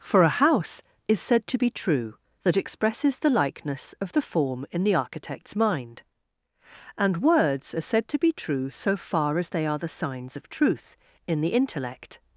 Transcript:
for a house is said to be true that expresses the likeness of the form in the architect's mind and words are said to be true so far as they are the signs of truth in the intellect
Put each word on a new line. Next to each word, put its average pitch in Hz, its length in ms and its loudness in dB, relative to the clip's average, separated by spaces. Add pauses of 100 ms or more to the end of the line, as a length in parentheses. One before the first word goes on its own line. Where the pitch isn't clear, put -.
for 190 220 4
a 160 60 6
house 254 520 2 (260)
is 214 140 2
said - 260 2
to - 100 -2
be 240 120 2
true 123 480 -2 (240)
that 175 140 2
expresses - 640 0
the 302 120 2
likeness 143 680 -2
of 196 120 -6
the 196 100 0
form 135 500 -2
in 175 100 -2
the 202 140 2
architect's - 580 -6
mind 151 480 -2 (960)
and 196 240 2
words 214 520 2
are 160 60 -2
said 220 280 0
to 285 100 -4
be 330 140 4
true 135 380 -2
so 196 260 -2
far 151 420 0
as 180 120 -4
they 160 160 -2
are 151 120 0
the 165 100 -6
signs 127 480 -6
of - 120 -12
truth - 480 0 (300)
in 151 160 0
the 160 60 0
intellect 139 720 -2 (160)